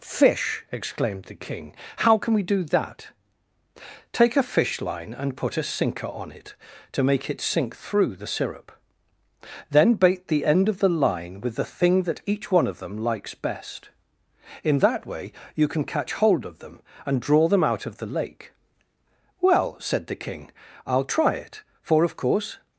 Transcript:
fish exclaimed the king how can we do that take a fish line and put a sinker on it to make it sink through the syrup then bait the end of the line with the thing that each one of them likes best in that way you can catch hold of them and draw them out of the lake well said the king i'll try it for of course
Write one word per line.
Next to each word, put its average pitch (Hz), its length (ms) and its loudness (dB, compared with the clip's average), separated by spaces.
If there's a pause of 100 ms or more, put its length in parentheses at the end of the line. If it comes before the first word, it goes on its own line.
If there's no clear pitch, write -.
fish - 680 0
exclaimed 107 540 -4
the - 100 -14
king 78 400 -10 (220)
how 226 200 4
can 226 160 -2
we 214 80 2
do 190 220 0
that - 480 -2 (1000)
take 240 240 4
a 285 60 4
fish - 400 -2
line 87 320 -6
and 135 240 -4
put - 200 -4
a 151 60 -2
sinker - 440 -4
on 92 240 -10
it - 240 -18 (380)
to 135 100 0
make 135 260 0
it 139 100 -6
sink 123 360 -2
through 175 400 0
the 98 100 -12
syrup 104 460 -6 (960)
then 160 240 6
bait 185 340 2
the 147 160 0
end 180 240 4
of 208 120 -2
the 196 100 4
line 95 500 0
with 117 160 -4
the 139 100 -2
thing 180 380 2
that 170 220 -4
each 208 260 -4
one 170 140 6
of 95 140 -4
them 98 180 -8
likes 110 380 -4
best - 540 -8 (760)
in 143 160 4
that 226 260 2
way 87 280 -8 (200)
you 151 140 2
can 147 160 -2
catch - 300 -4
hold 175 340 2
of 82 100 -14
them - 240 -14 (240)
and 135 160 0
draw 156 260 4
them 185 160 4
out 117 220 0
of 107 140 -8
the 107 80 -6
lake - 460 -6 (840)
well 202 400 4
said 98 280 -2
the 101 80 -4
king 78 340 -10 (360)
i'll 131 180 2
try 233 300 2
it - 280 -10 (200)
for 160 240 2
of 170 100 -6
course 165 440 -2 (180)